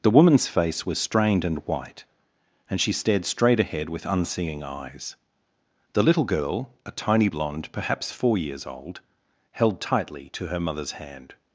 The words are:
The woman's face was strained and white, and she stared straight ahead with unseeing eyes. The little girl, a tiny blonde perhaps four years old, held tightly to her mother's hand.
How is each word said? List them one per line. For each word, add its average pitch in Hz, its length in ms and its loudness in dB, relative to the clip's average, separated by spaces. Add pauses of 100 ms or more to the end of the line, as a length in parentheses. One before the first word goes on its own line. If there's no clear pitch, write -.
The 110 80 6
woman's 147 360 8
face 85 400 0
was 85 120 -4
strained 107 460 2
and 80 220 -4
white, - 380 -6 (640)
and 92 100 -2
she 101 120 -2
stared 101 340 0
straight 120 340 2
ahead 80 300 -2
with 82 160 -8
unseeing 85 560 -2
eyes. 69 540 -12 (760)
The 104 100 4
little 151 220 4
girl, 87 480 -2 (140)
a 101 40 -12
tiny 107 380 2
blonde 76 480 -2
perhaps - 400 -6
four 117 240 0
years 71 300 -6
old, 69 340 -12 (520)
held 110 280 0
tightly 76 540 -4
to 90 140 -6
her 87 120 -4
mother's 76 320 -4
hand. 67 440 -16 (200)